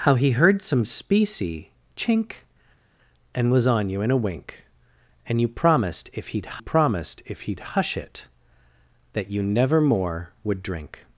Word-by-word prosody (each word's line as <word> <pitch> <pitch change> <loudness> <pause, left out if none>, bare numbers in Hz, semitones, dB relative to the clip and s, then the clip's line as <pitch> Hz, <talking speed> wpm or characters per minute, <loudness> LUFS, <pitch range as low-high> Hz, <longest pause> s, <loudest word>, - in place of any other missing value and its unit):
How 140 -2 +7
he 135 +2 +3
heard 190 +11 +5
some 130 -6 +2
specie 115 - 0 0.3
chink, 225 -1 -1 0.9
And 125 0 +1
was 130 -1 +5
on 105 -5 +2
you 100 +1 -3
in 110 +4 +1
a 135 - +4
wink, 95 - -5 0.6
And 115 0 0
you 120 - +4
promised 120 - +2
if - - -8
he'd - - -6
promised 140 - 0
if - - -10
he'd - - -7
hush - - +1
it - - -6 0.9
that 100 -2 -4
you 100 0 -2
never 125 +10 +3
more 90 - +1
would 100 -3 -2
drink? 85 -6 -9
115 Hz, 155 wpm, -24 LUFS, 95-145 Hz, 0.9 s, How